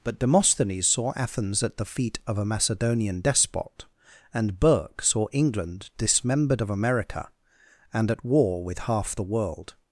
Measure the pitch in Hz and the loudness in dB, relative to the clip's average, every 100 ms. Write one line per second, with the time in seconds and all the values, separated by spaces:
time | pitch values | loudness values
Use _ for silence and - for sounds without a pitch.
0 | 120 110 123 175 - - 107 92 92 - | -8 -2 4 6 4 2 0 0 0 0
1 | 120 - 123 - 98 98 110 - 131 - | -2 -2 -4 -2 -2 0 -2 -4 -6 -2
2 | 117 - - 104 104 110 - 104 117 117 | -4 -4 -4 -2 0 0 0 0 0 0
3 | 107 92 143 131 - 82 - - - _ | 0 0 0 2 0 -2 -8 -14 -20 _
4 | _ - _ 120 107 92 156 120 - - | _ -20 _ -2 -2 4 4 4 0 -4
5 | - 113 107 139 151 107 85 90 - - | -2 0 0 2 2 0 -6 -10 -14 -4
6 | 117 - 123 139 143 123 104 101 113 123 | 0 2 2 0 2 2 0 0 0 0
7 | 98 80 76 _ _ _ _ _ _ 113 | -2 -8 -10 _ _ _ _ _ _ -2
8 | 110 113 120 147 107 90 90 90 - 110 | 0 -2 2 4 4 0 -6 -6 -2 -2
9 | - - 92 113 98 78 80 _ _ | -2 -6 -2 -2 -2 -6 -14 _ _